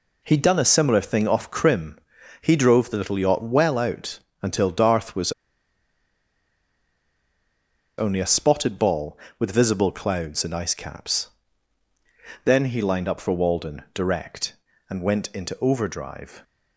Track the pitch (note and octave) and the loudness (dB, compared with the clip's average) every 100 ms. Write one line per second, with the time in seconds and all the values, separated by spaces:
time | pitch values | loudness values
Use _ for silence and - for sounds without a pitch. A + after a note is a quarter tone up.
0 | _ _ - D3+ E3+ F3+ - - D3 G#2+ | _ _ 0 2 4 4 4 4 4 2
1 | - A2 G#2+ A2+ - - E3 A2 D#2 - | 2 0 2 0 -2 0 2 2 -4 -16
2 | _ _ - - - D#3 B2+ A#2+ A2+ G#2+ | _ _ -20 -6 0 4 6 6 4 -4
3 | F#2+ G2 F#2+ F#2+ A#2 B2+ E3 B2 A#2 - | -2 0 2 0 2 0 2 0 -2 -4
4 | - - _ _ G2 - F#2+ E2+ A2 A2+ | -10 -14 _ _ -6 0 -2 2 4 2
5 | - F#2+ F2 - _ _ _ _ _ _ | -2 -6 -4 -6 _ _ _ _ _ _
6 | _ _ _ _ _ _ _ _ _ _ | _ _ _ _ _ _ _ _ _ _
7 | _ _ _ _ _ _ _ _ _ - | _ _ _ _ _ _ _ _ _ -4
8 | G#2+ F#2+ F#2 - D3 D3 B2 G2 G#2 D#2 | -2 0 0 2 2 2 -2 0 0 0
9 | D2+ - - _ A2+ A#2+ A#2+ G2 G2 - | -6 -12 -20 _ -2 2 2 2 0 0
10 | G#2+ F#2 D#2+ D2+ E2+ E2+ F2 - - - | -4 -4 -4 -6 -6 -6 -6 -8 -10 -14
11 | - - - _ _ _ _ _ _ _ | -6 -6 -6 _ _ _ _ _ _ _
12 | _ _ - - - C3 C3+ A#2+ G2+ F#2 | _ _ -20 -4 2 2 2 -2 -2 -2
13 | F2+ F2 - F2+ F2 E2+ D#2+ D2 - - | -2 -4 -4 0 0 0 -6 -12 -12 -4
14 | F#2 F2 - - - _ _ _ _ G2 | -2 -2 -6 -12 -12 _ _ _ _ -4
15 | F#2 G#2 F#2+ G2+ F2+ - C3 C3 G2+ D#2+ | -2 -2 -4 -10 -10 -4 -2 -2 -4 -6
16 | C2+ C2+ - - _ _ _ | -12 -14 -16 -20 _ _ _